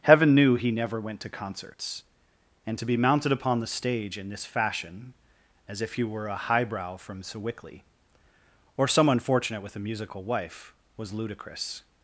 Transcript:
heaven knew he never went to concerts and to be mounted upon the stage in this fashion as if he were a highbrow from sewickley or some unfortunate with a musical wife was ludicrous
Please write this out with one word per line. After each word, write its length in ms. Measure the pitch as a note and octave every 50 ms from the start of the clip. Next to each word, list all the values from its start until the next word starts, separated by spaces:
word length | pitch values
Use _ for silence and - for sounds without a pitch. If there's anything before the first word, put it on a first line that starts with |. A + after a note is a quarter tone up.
| -
heaven 300 | - D#3 D#3 D#3+ D3+ C#3
knew 220 | C#3+ C#3+ C3+ B2
he 160 | A#2 A2+ A#2+
never 280 | A2 A#2 A#2 G#2+ A2+ A2+
went 200 | G#2 A2 G#2+ G2
to 100 | - A2
concerts 720 | - - G#2 F#2+ - - - - - - - - - - _ _ _ _ _ _ _ _ _ _ _ _ _
and 140 | A2 A2+
to 80 | A2 A#2
be 100 | A#2 B2
mounted 380 | A#2 A#2+ B2+ C#3+ C#3+ D3 D3 C#3
upon 260 | - - C3 B2 A#2
the 80 | A2+
stage 500 | - - - - B2 B2 A2+ G#2 G2+ F#2
in 120 | G#2 F#2+ G2
this 160 | G#2 - -
fashion 680 | - - B2 A2 G#2+ - - - E2+ F2 G2 A#2+ B2+ - _ _ _ _ _ _ _ _ _ _
as 140 | - G#2 G2
if 140 | A2+ G#2+ -
he 80 | - A#2+
were 260 | G#2+ G#2+ A2 G#2+ G#2
a 80 | G2
highbrow 580 | F#2+ - - A#2 A#2 B2 G#2 G#2+ G2 F2+ F2+ F#2
from 260 | F#2 - - G2 F#2+
sewickley 640 | F#2+ - - A2 G2+ A#2 A2+ - - E2 - F#2 _ _ _ _ _ _ _ _ _ _ _ _ _ _ _ _ _ _ _
or 100 | - C3+
some 220 | C3 - D#3+ D#3 D3+
unfortunate 500 | B2+ A#2+ - - C3 B2 - - A#2 G#2
with 160 | G2 G2+ -
a 40 | G#2
musical 440 | G2+ G#2+ A2+ G#2 G#2+ F#2 - G2 F#2
wife 480 | G#2 A#2+ G#2+ F2+ E2 - - - - _ _ _ _ _
was 160 | - A2 G2
ludicrous 680 | G#2 G#2+ A2+ G#2+ G2+ - - - D2 - - - - - _ _ _ _